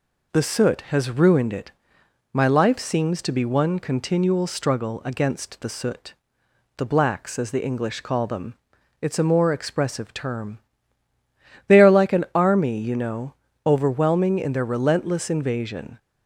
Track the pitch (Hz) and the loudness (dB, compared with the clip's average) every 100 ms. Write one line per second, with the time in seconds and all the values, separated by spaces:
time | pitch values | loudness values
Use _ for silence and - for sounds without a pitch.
0 | _ _ _ 156 147 - 202 - - 143 | _ _ _ -2 -2 2 2 2 -2 -2
1 | 127 120 180 160 117 101 - _ _ _ | -2 4 4 6 2 -6 -12 _ _ _
2 | _ _ _ 135 135 143 202 247 - 165 | _ _ _ 0 4 4 4 0 -2 -2
3 | 160 175 - 127 120 135 160 180 - 131 | -2 -2 -4 -2 0 0 0 -2 -4 -4
4 | - 180 185 185 180 - 147 127 113 113 | -2 -2 0 0 -4 -4 -2 -2 -4 -6
5 | 131 123 143 - - - 113 - 123 - | -8 -2 -2 -2 -12 -12 -12 -6 -8 -8
6 | - _ _ _ _ _ _ - 120 147 | -18 _ _ _ _ _ _ -10 -2 2
7 | 139 104 - - 120 135 135 123 113 - | 2 -2 -10 -8 -4 -4 -4 -4 -6 -8
8 | - 123 113 107 95 - _ _ _ _ | -4 -4 -4 -6 -10 -14 _ _ _ _
9 | 156 - 160 165 170 143 - - 139 - | -6 -2 2 2 2 -2 -6 -4 -4 -4
10 | 110 - 135 117 107 110 _ _ _ _ | -12 -10 -8 -8 -10 -14 _ _ _ _
11 | _ _ _ _ _ - - 202 196 196 | _ _ _ _ _ -20 6 8 10 8
12 | 190 180 - 175 185 202 139 110 113 120 | 2 -2 0 0 2 2 0 -2 -4 -4
13 | 117 113 131 _ _ _ 156 143 139 127 | -4 -6 -10 _ _ _ 0 2 2 0
14 | 156 175 185 190 143 131 120 120 131 170 | 0 2 0 0 -2 -4 -4 0 0 0
15 | 170 175 - 160 135 117 113 95 71 - | -2 -6 -2 -2 -2 -4 -6 -10 -12 -18
16 | _ _ | _ _